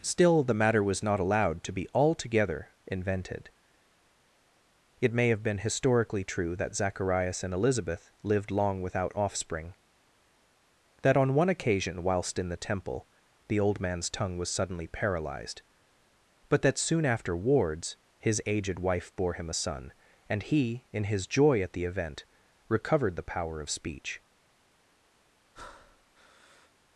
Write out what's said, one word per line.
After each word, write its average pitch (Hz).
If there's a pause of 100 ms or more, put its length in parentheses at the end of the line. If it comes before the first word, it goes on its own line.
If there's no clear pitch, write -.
Still 170
the 123
matter 110
was 98
not 104
allowed 92
to -
be 95
altogether 113 (180)
invented. 95 (1500)
It 117
may 120
have 110
been 104
historically 113
true 87
that 95
Zacharias 92
and 92
Elizabeth 92 (120)
lived 104
long 98
without 92
offspring; 90 (1300)
that, 135
on 135
one 165
occasion 95
whilst 90
in 90
the 85
temple, 90 (400)
the 107
old 101
man's 90
tongue 90
was 87
suddenly 87
paralyzed; 76 (880)
but 147
that 139
soon 165
after 113
wards 92 (220)
his 110
aged 101
wife 90
bore 90
him 82
a 80
son, 69 (380)
and 104
he, 123
in 107
his 98
joy 139
at 90
the 87
event, 87 (460)
recovered 110
the 80
power 80
of 73
speech. - (2750)